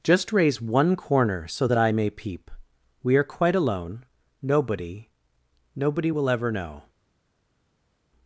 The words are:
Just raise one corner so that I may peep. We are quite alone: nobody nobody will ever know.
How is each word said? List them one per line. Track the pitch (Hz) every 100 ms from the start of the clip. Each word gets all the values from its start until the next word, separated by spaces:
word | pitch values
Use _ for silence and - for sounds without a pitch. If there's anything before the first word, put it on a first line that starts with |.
Just | - 180 -
raise | 214 160 120
one | 113 123 165
corner | 185 - 139 117 92 80
so | -
that | 123 117
I | 113
may | 110 104
peep. | - 107 87 - - - _ _ _
We | 123 135
are |
quite | 143 - 175
alone: | 185 139 95 85 113 - _ _ _
nobody | 135 147 123 98 87 101 113 _ _ _ _ _ _
nobody | 135 143 147 160
will | 151 135
ever | 120 117
know. | 107 82 73 - _ _ _ _ _ _ _ _ _ _ _ _ _